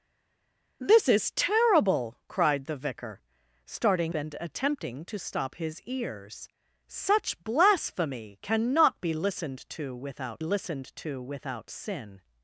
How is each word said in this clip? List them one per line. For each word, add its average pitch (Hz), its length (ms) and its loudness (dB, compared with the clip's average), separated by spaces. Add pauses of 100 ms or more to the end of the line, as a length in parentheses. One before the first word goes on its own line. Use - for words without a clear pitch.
(840)
"This 403 240 8
is 220 220 4
terrible!" 277 840 2 (120)
cried 147 380 2
the 156 100 -4
vicar, 127 460 -6 (460)
starting 170 480 2
and 151 280 -2
attempting 165 640 -4
to - 120 -8
stop 143 380 -4
his 160 300 -6
ears. 127 640 -8 (380)
"Such - 560 0
blasphemy 175 960 0
cannot 247 580 2
be 160 140 0
listened 156 560 -4
to 135 260 -6
without 127 480 -6
listened 160 560 -4
to 135 260 -6
without 131 480 -6
sin. 107 520 -8 (240)